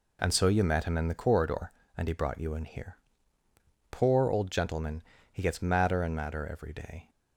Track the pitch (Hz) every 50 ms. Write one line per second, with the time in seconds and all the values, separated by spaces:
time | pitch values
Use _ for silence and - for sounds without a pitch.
0 | _ _ _ - - 92 - - 95 92 104 107 101 82 78 78 - 87 82 80
1 | 80 82 82 - - 123 117 90 80 76 - - - - _ _ _ _ _ -
2 | 85 82 82 - - 69 - - 80 80 76 80 80 - - - - - - _
3 | _ _ _ _ _ _ _ _ _ _ _ _ _ _ _ _ _ _ - -
4 | 127 127 131 131 131 120 - 104 101 92 - 92 85 85 80 80 80 78 78 78
5 | - - - - _ _ _ - 92 87 80 - 87 90 90 90 92 90 92 90
6 | 87 82 80 78 76 76 - 78 73 76 78 - - 76 76 - - - - 80
7 | - _ _ _ _ _ _